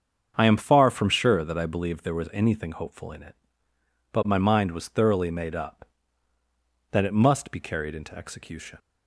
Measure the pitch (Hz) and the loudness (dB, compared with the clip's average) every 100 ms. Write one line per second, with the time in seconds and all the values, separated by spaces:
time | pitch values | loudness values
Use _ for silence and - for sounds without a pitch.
0 | _ _ _ - 113 107 - 143 131 - | _ _ _ 2 4 4 4 6 6 4
1 | 101 - 131 95 78 82 82 87 87 85 | 0 2 2 2 0 -4 -4 -4 -4 -4
2 | 90 82 82 101 113 107 82 80 85 - | -6 -6 -6 0 0 0 -6 -10 -12 -12
3 | 82 76 76 _ _ _ _ _ _ _ | -14 -14 -18 _ _ _ _ _ _ _
4 | _ 113 104 98 98 107 98 82 - - | _ -2 2 2 4 4 2 -6 -6 0
5 | 110 98 87 85 82 82 73 _ - _ | 2 2 -2 -4 -6 -8 -10 _ -20 _
6 | _ _ _ _ _ _ _ _ _ 107 | _ _ _ _ _ _ _ _ _ 0
7 | 98 104 127 139 - - - 82 76 78 | 0 2 2 2 -4 -14 -8 -6 -6 -10
8 | 73 - - - - 80 - - _ _ | -12 -16 -16 -18 -14 -16 -16 -20 _ _